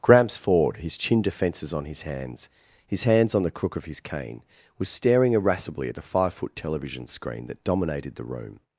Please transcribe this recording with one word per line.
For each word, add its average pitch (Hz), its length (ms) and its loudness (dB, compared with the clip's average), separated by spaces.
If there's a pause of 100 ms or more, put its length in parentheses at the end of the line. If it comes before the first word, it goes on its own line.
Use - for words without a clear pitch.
Gramps 120 320 8
Ford, 85 420 2
his 80 200 -6
chin 113 240 2
defences 85 540 -2
on 71 100 -4
his 76 160 -8
hands, 67 480 -8 (380)
his - 160 -2
hands 113 320 4
on 98 80 4
the 85 80 0
crook - 240 -4
of - 100 -6
his 76 140 -10
cane, 58 420 -10 (380)
was 92 100 0
staring 123 440 4
irascibly 90 560 0
at 58 80 -8
the - 60 -12
five 92 300 0
foot - 240 -10
television 71 500 -6
screen 60 420 -8
that - 180 -12
dominated 76 500 -2
the 58 80 -10
room. 58 380 -12 (160)